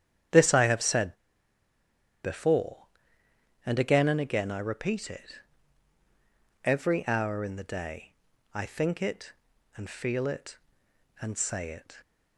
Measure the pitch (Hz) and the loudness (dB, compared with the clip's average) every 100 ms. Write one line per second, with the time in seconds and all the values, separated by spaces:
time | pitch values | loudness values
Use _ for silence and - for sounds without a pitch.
0 | _ _ _ 165 - 135 117 113 - 123 | _ _ _ 6 8 6 6 4 2 0
1 | 92 - _ _ _ _ _ _ _ _ | -2 -8 _ _ _ _ _ _ _ _
2 | _ _ - - 160 151 - - - _ | _ _ -8 -2 2 2 0 -14 -20 _
3 | _ _ _ _ _ _ - 120 127 143 | _ _ _ _ _ _ -2 0 4 4
4 | 147 151 139 110 98 101 104 110 185 214 | 4 0 0 -2 -2 -4 -4 -4 -4 -4
5 | - - - - _ _ _ _ _ _ | -8 -14 -16 -20 _ _ _ _ _ _
6 | _ _ _ _ _ _ - 139 175 170 | _ _ _ _ _ _ -2 0 0 0
7 | - 113 107 104 104 98 92 98 82 80 | 0 0 0 -4 -6 -8 -8 -8 -6 -10
8 | - _ _ _ _ 104 107 - 160 175 | -16 _ _ _ _ -8 -8 -2 -2 -2
9 | 190 - - - _ _ _ - 101 - | -6 -6 -16 -20 _ _ _ -14 -12 -6
10 | 123 123 135 147 - - _ _ _ _ | -4 -2 -4 -6 -12 -20 _ _ _ _
11 | _ - 113 104 - 101 85 80 - - | _ -10 -8 -6 -4 -4 -8 -10 -16 -20
12 | _ _ _ | _ _ _